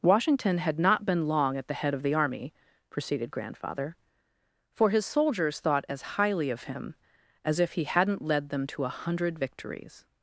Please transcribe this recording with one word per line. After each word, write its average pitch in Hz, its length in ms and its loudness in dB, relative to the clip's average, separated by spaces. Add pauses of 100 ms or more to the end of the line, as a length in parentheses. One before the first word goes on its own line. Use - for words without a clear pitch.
"Washington 208 560 4
had 160 220 0
not 196 260 4
been 170 220 2
long 143 300 2
at 135 100 -8
the 147 60 -6
head 143 200 -2
of 135 100 -4
the 143 100 2
army," 139 400 0 (360)
proceeded 135 420 -4
Grandfather, 131 680 -6 (720)
"for 214 180 4
his 214 160 2
soldiers 202 540 0
thought 143 280 0
as 139 140 -8
highly 196 480 0
of 123 140 -4
him, - 320 -8 (480)
as 156 160 0
if 175 140 2
he 170 100 -2
hadn't 190 380 2
led 147 280 -2
them 139 180 -2
to - 160 -6
a 127 60 -2
hundred 170 500 -2
victories. - 680 -8 (180)